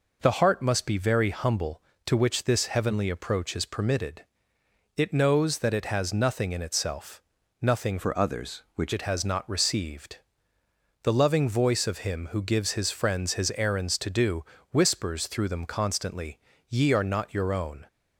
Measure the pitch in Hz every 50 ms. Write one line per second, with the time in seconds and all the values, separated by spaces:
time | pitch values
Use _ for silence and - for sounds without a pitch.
0 | _ _ _ _ - 131 113 - 170 190 190 - 127 123 123 - - - 104 95
1 | 92 110 113 117 113 101 92 - - 127 117 98 85 76 80 _ _ _ _ _
2 | _ - 131 113 123 120 - - - - 123 - - - - 127 110 117 107 104
3 | 101 95 90 - - - 110 95 87 - - 87 - _ - - 104 113 135 123
4 | - 71 80 - - _ _ _ _ _ _ _ _ _ _ _ _ _ _ -
5 | 151 156 - 139 139 139 143 151 156 160 147 - - 117 107 107 - - 107 101
6 | 95 90 104 104 120 127 - - 104 92 87 87 85 82 - - - 82 73 71
7 | - - - - _ _ _ _ _ _ _ _ - 120 120 - - 110 98 92
8 | - 92 - - 101 85 67 58 62 - - - _ _ _ - 85 - - 101
9 | - - 95 90 87 98 92 92 - - 101 - - - - 110 85 78 73 71
10 | - - - - _ _ _ _ _ _ _ _ _ _ _ _ _ _ _ _
11 | - 120 113 123 143 151 151 160 143 123 101 117 123 123 120 - - 110 95 -
12 | - 104 87 82 85 82 - 104 98 101 110 110 101 - - 110 98 - - -
13 | - 107 95 92 92 90 - - 95 90 - - 110 107 101 95 92 90 - -
14 | - 104 90 117 120 107 87 82 - - - - _ _ - 139 180 175 - -
15 | - 87 82 80 - - - - 104 95 90 85 85 - - - 107 101 92 -
16 | - 95 - 90 82 78 73 _ _ _ _ _ _ _ 120 120 143 143 131 107
17 | 98 95 98 104 104 - - 101 95 95 98 95 85 76 73 71 73 _ _ _
18 | _ _ _